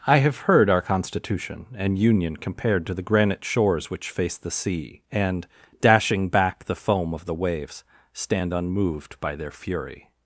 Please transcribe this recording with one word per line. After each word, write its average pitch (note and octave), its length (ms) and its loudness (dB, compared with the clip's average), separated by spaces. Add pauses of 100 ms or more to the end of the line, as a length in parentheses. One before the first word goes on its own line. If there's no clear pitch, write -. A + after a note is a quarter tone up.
I C#3+ 100 6
have C3+ 220 2
heard C3 300 4
our F#2 120 4
Constitution - 920 -4
and G2 220 0
Union F#2+ 400 2
compared F#2+ 500 -2
to G2 60 -4
the F2+ 80 -6
granite G#2 440 2
shores G2 440 0
which - 200 -10
face - 280 -4
the - 120 -10
sea, D#2+ 640 -6
and, F#2 360 -2 (320)
dashing G#2+ 500 4
back F#2 360 0
the F#2 100 -2
foam F2+ 380 -2
of D#2+ 120 -10
the E2+ 100 -4
waves, E2 480 -4 (280)
stand F#2 400 -4
unmoved F2 680 -2
by D2 160 -6
their D2 160 -10
fury. C#2+ 600 -10 (140)